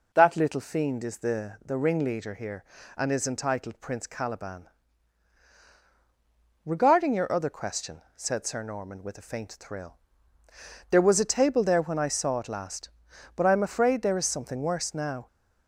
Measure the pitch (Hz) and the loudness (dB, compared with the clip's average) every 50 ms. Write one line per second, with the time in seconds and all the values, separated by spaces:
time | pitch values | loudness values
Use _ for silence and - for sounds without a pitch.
0 | _ _ _ 160 165 170 - 160 156 147 - 139 - - - 160 151 143 131 120 | _ _ _ 6 6 6 6 2 0 0 0 -6 -8 -4 -2 -2 0 0 -2 -4
1 | 117 120 110 - - 120 117 110 107 104 101 - _ - 135 131 135 160 165 165 | -6 -8 -8 -4 -2 -2 -2 -2 -4 -8 -14 -16 _ -6 -4 0 0 2 2 2
2 | 147 127 117 113 101 110 98 98 120 104 101 92 _ _ - - - - - - | 0 -2 -2 -4 -6 -10 -10 -8 -8 -10 -10 -10 _ _ -20 -20 -20 -18 -6 -4
3 | 135 139 139 131 - 135 127 - - 139 131 123 - 117 110 _ - - 131 117 | -2 0 0 -2 -2 -4 -6 -4 -2 -2 -2 -2 -4 -10 -14 _ -8 -8 -6 -6
4 | - - - - 131 120 117 101 104 95 92 90 90 _ _ _ _ _ _ _ | -8 -12 -8 -6 -6 -6 -6 -8 -10 -12 -12 -14 -18 _ _ _ _ _ _ _
5 | _ _ _ _ _ _ _ _ _ _ _ - - - _ _ _ _ _ _ | _ _ _ _ _ _ _ _ _ _ _ -20 -20 -20 _ _ _ _ _ _
6 | _ _ _ _ _ _ _ _ _ _ _ _ _ 156 165 160 240 269 320 359 | _ _ _ _ _ _ _ _ _ _ _ _ _ -8 -2 4 6 6 6 6
7 | 349 302 233 190 180 - 127 175 160 143 - - - 101 - - - - 80 82 | 4 0 0 0 0 0 0 -2 -2 -4 -6 -6 -8 -6 -6 -8 -10 -10 -14 -16
8 | _ _ _ - - - 131 110 - - - 117 110 110 107 101 95 95 98 95 | _ _ _ -10 -4 -4 -4 -2 -4 -6 -6 -6 -8 -8 -8 -10 -10 -10 -12 -10
9 | 92 101 - - - - - 113 110 - - _ - - 104 95 90 85 - _ | -10 -12 -12 -12 -12 -10 -8 -8 -8 -10 -14 _ -12 -10 -10 -10 -10 -12 -16 _
10 | _ _ _ _ _ _ _ _ _ _ _ - - - - - - _ - 180 | _ _ _ _ _ _ _ _ _ _ _ -20 -20 -20 -20 -20 -4 _ 6 8
11 | 180 202 196 196 220 - - 240 262 294 254 254 208 190 180 170 160 165 165 151 | 8 8 6 6 2 0 4 4 4 4 4 2 4 4 4 4 4 2 -2 -2
12 | 151 143 - - - 143 127 123 113 - 110 101 95 92 - - - - _ _ | 0 -2 -2 -2 0 0 -2 -2 -4 -6 -8 -8 -8 -10 -12 -14 -14 -16 _ _
13 | _ _ - - - - _ - 175 190 190 202 202 190 - - 233 247 262 247 | _ _ -20 -20 -20 -16 _ 2 4 4 6 4 2 -2 0 2 2 2 2 2
14 | 214 202 190 185 165 - - 147 120 - 131 127 139 165 180 165 - - - 156 | 0 0 0 0 -2 -4 -4 -6 -6 -6 -6 -4 -2 -2 -2 -2 -4 -6 -6 -6
15 | 151 147 135 127 117 _ _ _ _ _ _ _ _ | -6 -6 -6 -8 -12 _ _ _ _ _ _ _ _